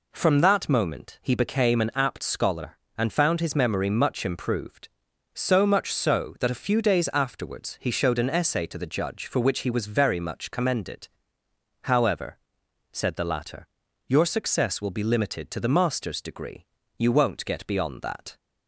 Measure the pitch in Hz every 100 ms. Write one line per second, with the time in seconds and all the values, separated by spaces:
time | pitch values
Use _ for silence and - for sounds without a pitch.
0 | _ - 165 143 175 202 - 127 92 69
1 | - - - 123 120 135 120 120 110 131
2 | 135 - - - 107 82 76 _ _ -
3 | 113 - 147 170 165 147 123 98 98 107
4 | 139 - 98 87 - 95 - - - _
5 | _ _ _ - - 185 202 202 - -
6 | 160 110 78 - 123 123 - 214 208 185
7 | 160 143 131 - 71 67 - - 127 -
8 | 135 120 123 165 170 98 85 85 80 -
9 | 76 - - 131 120 131 131 117 107 107
10 | 135 90 85 - - - 127 123 85 -
11 | - _ _ _ _ _ _ _ - 123
12 | 113 85 58 - _ _ _ _ _ -
13 | 95 82 85 78 - - - _ _ _
14 | _ 135 170 226 - - 110 - 101 95
15 | 107 117 104 - 73 104 117 151 175 -
16 | 85 73 80 - 73 50 _ _ _ _
17 | 117 127 123 - - 82 - 98 78 60
18 | 57 50 - - _ _